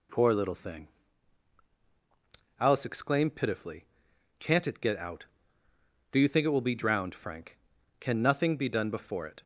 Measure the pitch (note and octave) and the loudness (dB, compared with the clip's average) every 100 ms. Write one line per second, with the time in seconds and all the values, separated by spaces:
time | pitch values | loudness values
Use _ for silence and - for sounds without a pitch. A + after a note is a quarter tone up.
0 | _ - A#2+ G#2+ F#2 F2 G2 D#2+ D#2 _ | _ 2 4 4 0 -4 -10 -12 -16 _
1 | _ _ _ _ _ _ _ _ _ _ | _ _ _ _ _ _ _ _ _ _
2 | _ _ _ - _ _ B2+ C#3 A#2+ - | _ _ _ -20 _ _ 2 2 0 -10
3 | - C#3+ D#3 - A2+ F#2+ E2+ D#2 _ _ | -2 0 0 0 -4 -4 -8 -14 _ _
4 | _ _ _ _ - E3+ D3 - A2+ G2+ | _ _ _ _ 0 0 0 -2 -2 -2
5 | F2 E2 - _ _ _ _ _ _ _ | -6 -10 -16 _ _ _ _ _ _ _
6 | _ C3+ C#3 D#3 D3+ C#3 B2 A#2 A2 G#2+ | _ 4 4 4 2 0 0 0 0 0
7 | F#2 - - D#2+ E2 - _ _ _ _ | -2 -8 -12 -12 -16 -20 _ _ _ _
8 | - A2+ B2 C#3+ E3 D3 C3+ A2 G#2+ G#2 | -2 2 2 2 0 0 -2 -2 -2 -6
9 | - F#2+ D#2 - | -6 -8 -8 -12